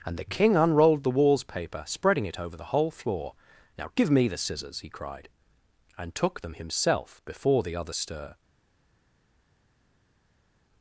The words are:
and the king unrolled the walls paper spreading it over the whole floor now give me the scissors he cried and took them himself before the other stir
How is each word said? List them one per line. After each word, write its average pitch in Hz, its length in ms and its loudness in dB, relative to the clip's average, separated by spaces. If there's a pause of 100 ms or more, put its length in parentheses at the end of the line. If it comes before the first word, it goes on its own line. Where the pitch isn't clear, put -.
and 87 120 -4
the 82 80 -8
king 220 300 2
unrolled 156 480 6
the 131 60 2
walls 143 340 4
paper 85 440 -10
spreading 180 380 0
it 85 140 -8
over 87 180 -8
the 82 80 -14
whole - 260 0
floor 82 420 -6 (440)
now 80 180 -10
give 202 160 4
me 127 160 6
the 85 100 -4
scissors 71 440 -8
he 80 100 -14
cried 69 400 -12 (680)
and 87 180 -10
took - 260 -2
them 82 140 -10
himself 82 720 -2
before 127 380 0
the 85 120 -6
other 82 180 -6
stir 73 440 -10 (2500)